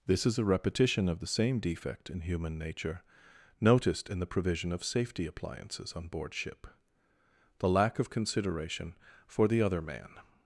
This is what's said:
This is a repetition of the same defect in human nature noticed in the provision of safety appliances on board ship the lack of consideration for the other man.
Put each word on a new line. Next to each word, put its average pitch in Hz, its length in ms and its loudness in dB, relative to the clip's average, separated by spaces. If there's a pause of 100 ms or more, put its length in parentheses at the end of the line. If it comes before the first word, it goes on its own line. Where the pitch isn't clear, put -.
This 92 200 2
is 120 140 2
a 113 60 2
repetition 98 640 2
of 85 120 0
the - 80 -8
same 120 320 2
defect 85 500 -6
in 90 120 -6
human 82 360 -4
nature 80 460 -6 (560)
noticed 110 500 6
in 95 100 -4
the 90 60 -2
provision 87 460 0
of 87 120 -4
safety 120 420 -2
appliances - 680 -10
on 85 140 -10
board 82 260 -8
ship - 340 -10 (920)
the 95 100 2
lack 98 300 4
of 127 100 0
consideration 85 880 -4 (300)
for 110 200 4
the 113 140 4
other 92 220 2
man. 71 360 -12 (260)